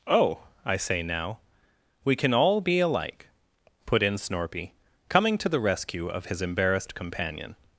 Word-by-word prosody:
"Oh, - - +4 0.2
I - - +1
say 90 -2 -1
now, 85 +6 -4 0.6
we 135 -1 +4
can 140 -3 +2
all 190 - +5
be 180 -1 +3
alike," 175 -4 -1 0.6
put 115 - +3
in 100 0 +3
Snorpy, 85 -4 -5 0.4
coming 210 +4 +4
to 195 - -1
the 155 -3 +1
rescue 90 -4 -2
of 90 0 -6
his 95 - -5
embarrassed 95 +1 0
companion. 80 -3 -7
100 Hz, 155 wpm, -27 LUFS, -, 0.6 s, all